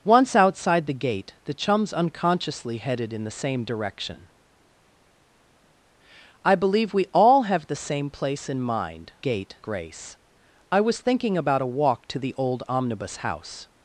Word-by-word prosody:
Once 245 +5 +7
outside 185 -4 +5
the 140 -5 -5
gate, 115 -8 -4
the 150 - -5
chums 205 +4 +1
unconsciously 165 -7 -1
headed 120 -2 -4
in 110 -1 -7
the 110 0 -9
same 130 -5 -3
direction. 110 -5 -7 2.1
"I 190 +3 +7
believe 200 +2 +1
we 190 -2 +3
all 240 +10 +8
have 185 -8 -1
the 145 - -4
same 145 0 -4
place 140 +1 -5
in 135 -2 -3
mind," 100 -10 -5
gate 95 - -4
Grace. 85 -7 -9 0.6
"I 195 - +6
was 230 +1 +1
thinking 245 -6 +1
about 140 -4 +2
a - - -2
walk 130 0 0
to 140 - -5
the 130 -2 -5
old 130 -2 -2
Omnibus 115 -8 -3
House." - - -8
145 Hz, 150 wpm, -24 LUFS, 120-190 Hz, 2.1 s, all